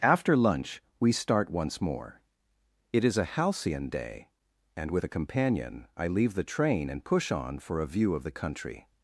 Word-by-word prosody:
After 175 -1 +7
lunch 105 - +2 0.2
we 120 0 +6
start 105 -2 +2
once 80 -3 -3
more. - - -5 0.7
It 120 0 +4
is 115 -3 +4
a - - +4
halcyon 155 - -1
day, - - -8 0.5
and 80 -1 -5
with 90 +2 0
a - - -3
companion 110 - -1
I 85 - -2
leave 100 +5 +2
the 90 - 0
train 140 - 0
and 70 +1 -7
push 180 -2 +1
on 70 -1 -3
for 80 -3 -4
a 80 - -1
view 100 +5 +1
of - - -4
the - - -6
country. - - -8
100 Hz, 185 wpm, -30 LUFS, 80-120 Hz, 0.7 s, After